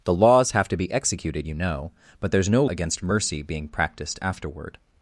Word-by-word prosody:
The 90 - +2
laws 120 +6 +7
have 100 -2 +2
to - - -2
be 95 -1 -4
executed, 80 -1 -2
you 80 -1 -8
know, 80 -4 -4 0.3
but - - -3
there's 95 0 +2
no 125 +6 +5
against 85 -4 -3
mercy 90 -6 0
being 75 0 -8
practiced - - -4
afterward. 95 -1 -7
90 Hz, 190 wpm, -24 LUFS, 80-105 Hz, 0.3 s, laws